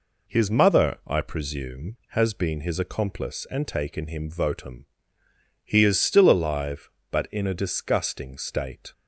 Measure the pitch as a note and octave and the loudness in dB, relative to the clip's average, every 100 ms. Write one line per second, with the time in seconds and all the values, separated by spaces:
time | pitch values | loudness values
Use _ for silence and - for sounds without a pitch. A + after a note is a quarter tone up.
0 | _ _ _ A#2 G2+ A2 F#3 E3 D2+ - | _ _ _ 0 2 4 6 6 2 -2
1 | - D2+ - E2 C#2+ C#2+ C2 B1+ E2+ A#2 | -2 -2 -2 -4 -4 -6 -6 -8 -10 -12
2 | _ - A2+ - E2 D2+ E2 E2 F2+ - | _ 0 0 2 -2 0 -4 -4 -4 -2
3 | G2+ - C2+ - - C#3 D3 D2+ D2+ - | -4 -4 -8 -8 -8 -6 -4 -4 -4 -6
4 | D#2 D#2+ D#2 E2+ D#2 C#2+ C2+ A#1+ - _ | -6 -6 -6 -2 -2 -2 -8 -14 -18 _
5 | _ _ _ _ _ _ _ G#2+ G#2+ G2 | _ _ _ _ _ _ _ 4 4 2
6 | - G3+ F#3 F#2+ D#2 D2 C#2+ C#2+ _ _ | 4 6 6 6 2 -2 -2 -6 _ _
7 | _ D2+ - G#2+ G2 F2+ G2 - - A2 | _ -4 -2 -4 -2 -2 -4 -4 -2 -2
8 | - - C2+ C2+ - - C2+ - - _ | -2 -8 -10 -10 -6 -6 -6 -10 -20 _